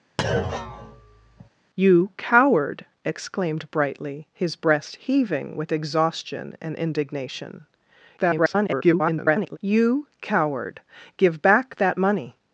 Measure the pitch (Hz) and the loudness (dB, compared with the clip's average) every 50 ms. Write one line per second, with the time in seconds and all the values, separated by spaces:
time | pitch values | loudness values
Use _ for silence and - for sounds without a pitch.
0 | _ _ _ - - 117 - - - - - - - - - - - - - - | _ _ _ -6 -4 -2 -2 -2 -2 -4 -6 -8 -10 -12 -14 -16 -18 -20 -20 -20
1 | - _ _ _ _ _ _ _ - _ _ _ _ _ _ - 190 196 180 170 | -20 _ _ _ _ _ _ _ -20 _ _ _ _ _ _ 2 6 6 6 6
2 | 180 196 _ - - - 240 240 262 285 226 156 143 - - - - _ _ _ | 4 2 _ -12 -4 4 4 4 6 6 4 2 0 -2 -8 -10 -14 _ _ _
3 | _ 160 160 - - - - 208 185 160 156 156 - - - 160 143 135 - - | _ -8 -8 -8 -12 -8 -6 -4 -2 -2 -2 -4 -8 -6 -2 -2 -2 -2 -4 -8
4 | 147 147 139 151 160 _ _ _ 185 165 - _ - 160 151 147 - - - - | -10 -10 -10 -10 -14 _ _ _ -4 -4 -4 _ 2 2 2 2 0 -8 -18 -10
5 | - - 262 277 254 208 170 135 135 123 113 - 156 - 165 156 156 147 143 160 | -4 0 2 2 2 0 -2 -4 -4 -6 -8 -8 -4 -4 -4 -4 -4 -2 0 0
6 | 160 165 - - - - 139 - 139 143 - _ - 160 151 - 165 165 147 151 | 0 0 -2 -6 -12 -10 -10 -10 -10 -12 -14 _ -10 -10 -6 -4 -4 -4 -2 -4
7 | 147 143 151 143 131 135 - - 139 - - - 156 _ _ _ _ _ _ _ | -4 -4 -6 -10 -8 -10 -10 -12 -12 -14 -14 -18 -20 _ _ _ _ _ _ _
8 | _ _ _ _ 190 175 170 156 165 - - 202 214 175 147 131 - 180 165 185 | _ _ _ _ 0 0 2 2 2 2 2 0 0 0 -2 2 4 4 4 4
9 | - 165 165 156 - - 151 220 185 - - - - 196 208 226 233 233 247 285 | 2 0 0 0 0 0 0 0 -2 -4 -8 -8 -4 0 2 2 4 2 2 0
10 | 294 _ _ _ - - 214 185 156 151 139 123 - - - - _ _ - - | -4 _ _ _ -6 -2 0 0 0 0 -2 -6 -8 -8 -12 -14 _ _ -20 -20
11 | - - _ - 190 175 160 151 - 196 202 240 247 _ - - 202 180 - 180 | -20 -20 _ 2 2 2 2 2 4 4 4 4 2 _ -4 0 0 0 0 2
12 | 185 196 208 175 123 123 - _ _ _ | 0 0 0 -2 -4 -10 -16 _ _ _